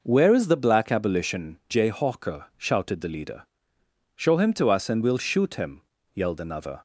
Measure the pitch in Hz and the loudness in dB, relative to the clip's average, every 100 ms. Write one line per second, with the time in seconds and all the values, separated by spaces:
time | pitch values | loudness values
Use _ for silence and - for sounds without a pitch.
0 | - 123 175 254 196 156 123 110 - 113 | 2 4 6 4 4 2 4 4 4 0
1 | 104 90 85 98 80 80 _ 117 110 104 | 0 0 -2 -8 -10 -16 _ 0 0 0
2 | 143 113 - 76 - _ - 110 90 87 | -4 -4 -10 -10 -16 _ -2 -2 -2 -6
3 | 85 78 76 55 _ _ _ _ _ _ | -6 -8 -10 -14 _ _ _ _ _ _
4 | _ _ - 165 220 214 127 98 - 113 | _ _ 0 2 0 2 2 2 0 0
5 | 120 127 - 190 196 - 80 69 _ _ | 0 -2 -2 -2 -2 -4 -8 -10 _ _
6 | _ - 90 82 82 78 71 67 | _ -4 -4 -4 -8 -8 -10 -12